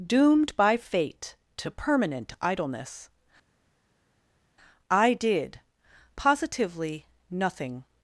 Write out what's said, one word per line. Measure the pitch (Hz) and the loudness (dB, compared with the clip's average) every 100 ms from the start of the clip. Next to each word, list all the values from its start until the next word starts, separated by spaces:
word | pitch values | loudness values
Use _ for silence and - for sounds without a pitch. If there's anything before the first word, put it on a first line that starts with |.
Doomed | 175 247 294 302 302 | 2 4 6 6 2
by | - 202 233 | 2 2 2
fate | - 185 147 - - - _ - | 0 -2 -2 -6 -18 -18 _ -12
to | 160 | -10
permanent | - - 285 185 131 110 - | -8 0 0 0 -4 -10 -6
idleness, | 175 190 147 117 127 - - _ _ _ _ _ _ _ _ _ _ _ _ _ _ _ - _ _ | -4 -4 -6 -8 -12 -18 -20 _ _ _ _ _ _ _ _ _ _ _ _ _ _ _ -20 _ _
I | 190 233 | 4 4
did | 240 226 185 131 - _ _ _ - _ - | 2 0 0 -4 -12 _ _ _ -20 _ -2
positively | 277 285 311 - 196 170 160 156 _ _ _ | 0 0 -2 -4 -4 -4 -8 -8 _ _ _
nothing. | 180 190 - 135 123 - _ | -4 -4 -4 -10 -10 -16 _